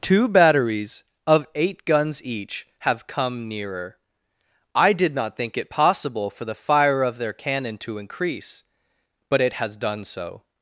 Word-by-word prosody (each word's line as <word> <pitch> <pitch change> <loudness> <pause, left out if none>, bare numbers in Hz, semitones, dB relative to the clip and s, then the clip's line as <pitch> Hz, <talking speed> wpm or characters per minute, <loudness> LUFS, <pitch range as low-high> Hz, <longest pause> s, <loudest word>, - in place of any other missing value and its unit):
Two 200 +6 +5
batteries 140 - +4 0.2
of 155 -1 +5
eight 175 +5 -2
guns 150 -2 +2
each 110 -6 -7
have - - -1
come 125 -3 -4
nearer. 95 -4 -8 0.8
I 205 - +6
did 180 -5 +1
not 120 -6 -4
think 115 -2 -5
it - - -5
possible 145 - +2
for 110 - -11
the 110 -1 -6
fire 145 -1 +3
of 125 -2 -1
their 115 -3 -4
cannon 130 -3 -4
to 110 0 -7
increase, 170 - -5 0.7
but 135 - +3
it 125 -1 +2
has 105 -1 -4
done 105 0 -4
so. - - -7
125 Hz, 160 wpm, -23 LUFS, 110-150 Hz, 0.8 s, I